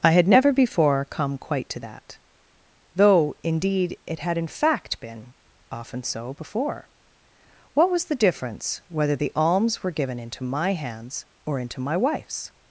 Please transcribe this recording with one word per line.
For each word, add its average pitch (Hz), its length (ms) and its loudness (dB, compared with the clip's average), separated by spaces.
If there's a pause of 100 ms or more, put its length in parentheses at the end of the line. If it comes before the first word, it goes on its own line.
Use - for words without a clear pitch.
I 165 80 6
had 170 160 6
never 254 240 6
before 156 540 2
come 139 320 -4
quite - 320 -6
to - 120 -8
that; 113 360 -16 (800)
though, 180 480 6
indeed, 175 540 0 (100)
it 160 120 -6
had 170 180 -2
in 165 100 -2
fact - 520 -2
been 113 340 -14 (380)
often 143 320 -8
so 120 300 -8
before. 208 560 -6 (840)
What 349 180 4
was 349 140 0
the 302 100 -2
difference 143 760 0
whether 151 260 0
the 135 200 -2
alms 185 480 2
were 185 80 -2
given 127 280 -4
into 117 240 -10
my 147 300 -2
hands 123 520 -8 (200)
or 143 140 -2
into 123 200 -8
my 135 160 -2
wife's?" - 560 -4 (180)